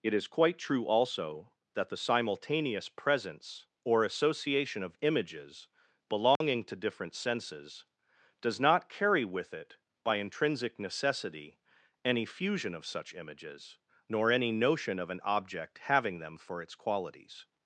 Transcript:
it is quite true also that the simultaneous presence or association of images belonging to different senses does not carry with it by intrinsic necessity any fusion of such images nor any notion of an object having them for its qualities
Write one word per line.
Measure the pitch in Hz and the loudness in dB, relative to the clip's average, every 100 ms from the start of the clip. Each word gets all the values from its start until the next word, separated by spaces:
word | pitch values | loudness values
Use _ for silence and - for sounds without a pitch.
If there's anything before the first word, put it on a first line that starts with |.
it | 110 | 2
is | 104 - | 0 0
quite | - 160 175 | 2 2 2
true | - 135 | -2 0
also | 113 110 123 - 80 76 101 _ _ | 4 4 4 0 -6 -8 -14 _ _
that | - 95 | -4 -4
the | 95 | -4
simultaneous | - 120 113 95 - 151 147 101 - | 2 2 2 -2 -2 -2 -2 -4 -6
presence | - - 143 101 78 - - - _ | -4 0 0 0 -12 -16 -16 -20 _
or | 120 113 | 2 4
association | 107 - 147 156 147 139 139 107 | 4 2 2 2 0 0 0 -4
of | 92 - | -6 -2
images | 151 151 87 80 71 - - _ _ _ _ | 2 2 0 -8 -14 -18 -20 _ _ _ _
belonging | 104 120 143 156 120 | 2 6 6 4 0
to | 104 | -2
different | 98 104 - 85 | -4 -4 -4 -10
senses | - 123 117 - 76 73 - - _ _ _ _ _ | -4 -2 -2 -6 -12 -14 -18 -20 _ _ _ _ _
does | 120 101 | -4 2
not | 139 170 - | 4 4 0
carry | - 202 185 | -2 2 2
with | 107 92 85 | 2 -4 -6
it | 80 - - _ _ | -12 -14 -20 _ _
by | 117 | 0
intrinsic | 104 104 - 151 143 120 - | 0 -2 0 0 0 -4 -4
necessity | 98 - 139 131 98 78 73 _ _ _ _ _ | -8 -2 -2 -2 -6 -10 -16 _ _ _ _ _
any | 123 120 | 0 0
fusion | 113 - 190 196 104 | -2 -4 -2 -2 -4
of | 82 | -6
such | - 82 76 | -8 -8 -8
images | 80 78 73 80 73 - - _ _ _ | -14 -14 -14 -14 -14 -18 -20 _ _ _
nor | 110 113 | 2 4
any | 127 120 | 4 2
notion | 110 123 156 - 92 | 2 2 2 -2 -4
of | 87 | -4
an | 92 | -6
object | 98 104 95 92 80 - | 0 0 0 -10 -10 -10
having | - 139 117 87 | 2 2 2 -6
them | 78 | -10
for | 80 - 87 | -14 -10 -8
its | 82 | -8
qualities | - - 101 85 - - - - _ | -8 -2 -2 -4 -12 -20 -20 -20 _